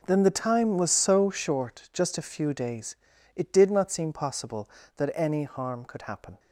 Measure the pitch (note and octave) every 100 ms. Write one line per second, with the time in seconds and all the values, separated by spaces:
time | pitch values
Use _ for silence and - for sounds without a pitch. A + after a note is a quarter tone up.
0 | - F#3+ F#3+ F#3+ A3+ A#3 A3+ F#3 F3 -
1 | - G3 G3 - - C3+ B2 - - -
2 | F3+ - - - D3+ C3+ B2 A#2 - -
3 | _ _ _ - - F#3+ G3 G3+ F#3 -
4 | D#3+ - C#3+ - - A2 G#2+ - - -
5 | C#3+ - D#3 D3+ C#3+ - B2+ B2 A#2+ -
6 | - G2+ - G#2 _